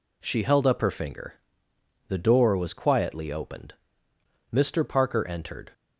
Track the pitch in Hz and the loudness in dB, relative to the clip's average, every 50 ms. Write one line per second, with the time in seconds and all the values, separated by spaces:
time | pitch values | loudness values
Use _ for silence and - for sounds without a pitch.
0 | _ _ _ _ - - - 113 98 113 143 143 127 131 123 - 117 98 - - | _ _ _ _ -10 -6 -4 -4 0 2 2 2 4 2 0 2 -2 -2 -2 -4
1 | 78 71 64 - - - - _ _ _ _ _ _ _ _ _ _ _ _ _ | -8 -8 -8 -12 -14 -16 -16 _ _ _ _ _ _ _ _ _ _ _ _ _
2 | _ _ 98 87 87 107 120 131 123 113 98 92 87 85 - - - 147 139 117 | _ _ -6 0 4 4 6 6 6 4 4 2 -2 -4 -6 -2 0 2 2 2
3 | 90 - - 78 80 76 71 80 71 - - 50 - - - _ _ _ _ _ | 0 -2 -4 -8 -8 -6 -6 -6 -8 -8 -12 -14 -14 -18 -20 _ _ _ _ _
4 | _ _ _ _ _ _ _ _ _ _ - 123 143 - - 170 147 - - 135 | _ _ _ _ _ _ _ _ _ _ 0 2 2 2 2 -2 -2 2 2 0
5 | 131 127 - 113 92 90 87 85 80 - - 60 50 - _ _ _ _ _ | 0 2 0 -2 -2 -2 -6 -8 -8 -10 -12 -14 -14 -16 _ _ _ _ _